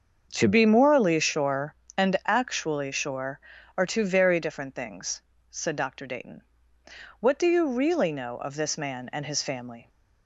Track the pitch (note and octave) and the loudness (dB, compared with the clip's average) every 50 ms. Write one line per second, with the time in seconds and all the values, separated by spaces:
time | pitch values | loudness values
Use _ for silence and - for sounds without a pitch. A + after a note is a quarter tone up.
0 | _ _ _ _ _ _ - - A#3 G#3 F#3+ A3+ A3+ G#3+ G#3+ A#3 C4+ D4 D4+ C#4 | _ _ _ _ _ _ -2 0 2 4 6 6 6 6 6 6 6 6 6 6
1 | A3 E3+ E3 D#3 - - - D#3 C#3+ C#3 C3+ C3+ C#3+ D3+ _ _ _ - - - | 4 4 2 2 0 -2 -2 -2 -2 0 -2 -2 -4 -6 _ _ _ -8 -2 0
2 | G3 G3 F#3 - _ - G#3 A#3+ B3+ - - - - D#3+ D3+ C#3+ C#3+ C3+ C3+ - | 2 2 0 0 _ 0 0 2 0 -2 -6 -6 -4 -2 -2 -2 -4 -4 -4 -4
3 | - D3+ C3+ C3 C3 C3+ C#3 - _ - - - - - _ - F#3 F3+ - A3+ | -4 -4 -6 -6 -6 -8 -8 -10 _ -20 -20 -20 -20 -10 _ -2 -2 0 0 -2
4 | G#3+ F#3 F3+ F#3+ F#3 F#3 F3 E3 D3+ D#3 - - C#3 C3+ - C#3 B2+ G#2+ G2 F2+ | 0 2 4 4 4 4 4 2 0 -4 -6 -6 -10 -10 -8 -10 -10 -10 -10 -10
5 | - - - - _ _ _ _ _ _ - - - E3+ D3+ D3 C#3 C3 _ - | -8 -10 -10 -10 _ _ _ _ _ _ -14 -6 -6 -4 -2 -2 -4 -6 _ -12
6 | C#3 B2+ B2+ A#2+ - - D#2 - _ _ _ _ _ _ _ _ _ - - - | -10 -10 -10 -10 -10 -16 -18 -20 _ _ _ _ _ _ _ _ _ -20 -20 -20
7 | - - - _ G3 B3 C#4+ - F4 F4 E4+ F4 E4+ C#4+ A#3+ A#3+ C4+ D#4+ F4+ D#4+ | -20 -20 -14 _ 2 2 4 4 2 4 4 4 2 2 0 0 0 2 2 2
8 | G#3 E3 D3+ C#3 B2 A#2+ A#2+ - - C#3 C#3 D3+ D#3 D3 - - D3 C#3 C3 B2 | 0 0 0 -4 -6 -6 -8 -8 -8 -8 -4 -4 -4 -4 -2 -4 -6 -6 -6 -8
9 | B2 - - D3 C#3+ D3 D3 - - - C3+ B2 B2 B2 A#2 A#2 - _ _ _ | -10 -8 -8 -8 -6 -4 -4 -4 -4 -4 -6 -8 -8 -14 -16 -18 -20 _ _ _
10 | _ _ _ _ _ | _ _ _ _ _